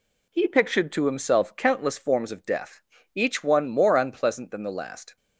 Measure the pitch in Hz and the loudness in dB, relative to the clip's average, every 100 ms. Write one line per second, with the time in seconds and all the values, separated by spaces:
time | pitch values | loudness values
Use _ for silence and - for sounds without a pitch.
0 | _ _ _ 330 415 262 233 - 156 - | _ _ _ -2 2 2 2 0 0 0
1 | 143 135 - 117 101 - 262 254 139 - | 0 -2 2 2 2 0 0 0 -4 -4
2 | - 127 113 101 - 85 - - _ _ | -2 -2 -2 -10 -4 -4 -4 -20 _ _
3 | _ 190 131 - 147 151 143 117 208 147 | _ -4 -4 -4 2 2 2 2 4 4
4 | 131 - 120 110 120 104 104 92 71 - | 0 -2 -2 -2 -10 -8 -6 -8 -10 -14
5 | - _ _ | -20 _ _